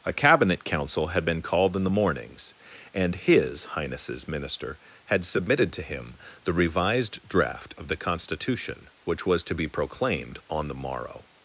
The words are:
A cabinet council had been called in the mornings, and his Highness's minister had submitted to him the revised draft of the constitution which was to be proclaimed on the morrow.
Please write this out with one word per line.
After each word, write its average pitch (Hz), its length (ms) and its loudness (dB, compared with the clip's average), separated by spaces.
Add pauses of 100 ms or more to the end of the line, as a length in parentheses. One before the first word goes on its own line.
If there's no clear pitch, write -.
A - 100 -2
cabinet 139 500 6
council 78 440 0
had 82 200 0
been 82 160 0
called 92 340 4
in 95 80 0
the 95 60 2
mornings, 80 640 0 (400)
and 90 220 0
his 87 480 4
Highness's - 680 -4
minister 71 500 -6 (280)
had 92 180 2
submitted 98 500 2
to - 80 -6
him 64 340 -10 (280)
the 90 80 0
revised 90 760 0
draft 65 500 0
of 71 100 -12
the 78 80 -2
constitution - 920 -4 (140)
which 85 220 -2
was 87 180 4
to - 100 -4
be 80 140 -2
proclaimed 73 720 -4 (100)
on 78 180 -2
the 71 60 -6
morrow. 65 520 -8 (180)